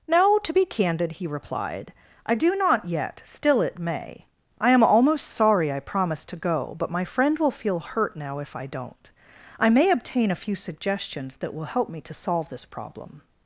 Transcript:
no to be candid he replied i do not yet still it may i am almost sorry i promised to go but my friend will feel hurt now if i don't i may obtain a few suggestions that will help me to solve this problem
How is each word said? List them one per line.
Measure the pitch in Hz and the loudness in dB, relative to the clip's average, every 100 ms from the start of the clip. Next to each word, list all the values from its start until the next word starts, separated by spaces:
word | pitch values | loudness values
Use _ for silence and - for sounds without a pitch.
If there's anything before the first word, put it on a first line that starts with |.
| - | 2
no | 339 392 415 | 4 6 4
to | 415 | 2
be | 320 | 0
candid | 370 - 180 165 170 | 0 0 0 0 -2
he | 160 175 | -4 -6
replied | 147 - 123 95 87 - _ _ _ | -6 -6 -6 -4 -6 -10 _ _ _
i | - | -4
do | 226 330 | 0 2
not | 392 381 226 | 2 2 0
yet | 180 165 120 - | 0 -4 -4 -8
still | - - 294 262 | -18 -2 2 2
it | 160 - | 2 -2
may | 170 139 60 - _ _ _ _ | -4 -4 -8 -14 _ _ _ _
i | 240 | 4
am | 254 | 6
almost | 233 220 269 311 - | 6 6 4 2 -6
sorry | - 220 202 156 | 2 4 4 0
i | 139 | -4
promised | - 196 180 156 - | -4 -2 -2 -4 -8
to | 165 | -6
go | 175 160 - 160 | -2 -2 -4 -4
but | - | -4
my | 170 | -4
friend | 180 - 277 311 | -4 0 2 2
will | 302 | 0
feel | - 214 175 | 0 -4 -4
hurt | - - 214 | -4 -2 -2
now | 156 143 143 | -4 -8 -8
if | 143 | -8
i | 120 | -10
don't | 139 131 120 - - _ _ - - - | -8 -8 -10 -14 -20 _ _ -20 -20 0
i | 226 | 4
may | 233 359 | 6 6
obtain | 302 - 254 220 | 2 0 0 0
a | 175 | 0
few | - | -4
suggestions | 196 - 156 196 196 - 151 131 - | -6 -6 -6 -4 -4 -6 -8 -10 -8
that | 160 | -8
will | 151 | -8
help | 160 247 226 | -4 -2 -2
me | 160 | -6
to | - | -12
solve | 151 - 175 151 | -8 -2 -2 -2
this | 123 | -10
problem | - - 107 - - 147 _ _ | -10 -12 -12 -14 -16 -18 _ _